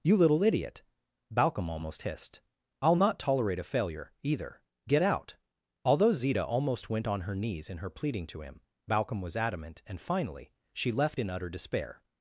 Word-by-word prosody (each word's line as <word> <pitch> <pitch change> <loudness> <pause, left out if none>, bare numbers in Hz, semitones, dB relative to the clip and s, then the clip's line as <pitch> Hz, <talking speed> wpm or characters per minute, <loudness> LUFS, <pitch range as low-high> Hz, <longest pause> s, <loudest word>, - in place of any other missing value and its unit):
"You 200 +7 +7
little 165 -1 +6
idiot!" 220 - +2 0.5
Balcom 85 - +2
almost 80 -1 -6
hissed. - - -5 0.4
"I'll 165 +4 +7
not 200 +3 +4
tolerate 115 - +1
a - - -7
failure, 100 - -3
either. - - -3 0.2
Get - - +5
out!" - - +1 0.5
Although 215 +10 +6
Zita 135 -4 +1
almost 125 0 -1
went 110 +1 -1
on 100 -2 -2
her 100 - -3
knees 95 -6 -4
in 90 -3 -8
her 95 - -6
pleading 105 - -4
to 80 - -10
him, 70 -3 -14 0.3
Balcom 110 -1 0
was 90 0 -6
adamant, 90 -9 -3
and 95 -5 -10
finally - - -4 0.2
she 120 - -1
left 145 +1 +1
in 110 -8 -2
utter 90 -1 -5
despair. 90 -1 -5
110 Hz, 175 wpm, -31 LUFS, 90-140 Hz, 0.5 s, You